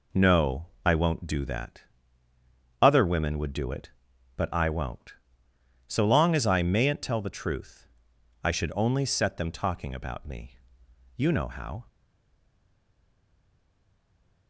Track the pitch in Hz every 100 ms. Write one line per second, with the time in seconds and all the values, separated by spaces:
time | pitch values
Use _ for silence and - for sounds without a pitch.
0 | _ 95 95 87 71 67 82 - 90 82
1 | 85 82 - 76 65 58 57 - _ _
2 | _ _ _ _ _ _ _ _ 131 143
3 | 90 87 78 76 73 69 64 65 - _
4 | _ _ _ - 87 85 80 80 67 53
5 | - - _ _ _ _ _ _ _ -
6 | 104 131 175 160 113 92 87 101 135 143
7 | - 117 98 - 92 67 - - - _
8 | _ _ _ _ 85 87 80 95 113 135
9 | 135 - 101 - 82 - 98 87 69 65
10 | 67 58 76 60 60 - - - - -
11 | - - 147 131 64 64 57 92 - _
12 | _ _ _ _ _ _ _ _ _ _
13 | _ _ _ _ _ _ _ _ _ _
14 | _ _ _ _